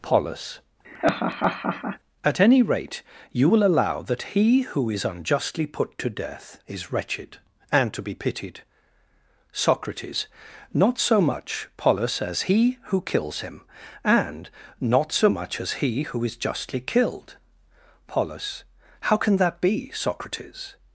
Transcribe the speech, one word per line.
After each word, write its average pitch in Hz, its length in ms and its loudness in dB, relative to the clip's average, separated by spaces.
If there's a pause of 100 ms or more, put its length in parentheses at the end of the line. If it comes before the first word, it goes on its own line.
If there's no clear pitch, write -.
POLUS: - 580 0 (1600)
At 147 160 0
any 240 240 8
rate 101 400 -2 (280)
you 131 160 4
will 208 200 6
allow 104 360 2
that - 320 -4
he 226 280 4
who 135 280 -2
is 104 140 -2
unjustly 120 640 -2
put - 320 -4
to 123 100 -2
death 73 560 -8
is 101 280 -8
wretched, - 440 -6 (340)
and 127 220 2
to - 80 -8
be 101 140 -8
pitied? - 460 -6 (920)
SOCRATES: - 760 -2 (460)
Not 196 240 2
so - 220 2
much, - 560 -2
Polus, 113 460 0
as 90 220 -4
he 226 360 2 (100)
who 190 140 0
kills - 380 -2
him, 85 240 -12 (400)
and 98 460 0 (300)
not 123 320 2
so - 160 4
much 90 320 -2
as - 240 -6
he 127 200 -2
who 120 200 -4
is 113 120 -4
justly - 440 -6
killed. - 560 -2 (720)
POLUS: - 560 -4 (380)
How - 140 4
can 208 220 2
that 180 240 0
be, 190 300 0
Socrates? - 840 -8 (180)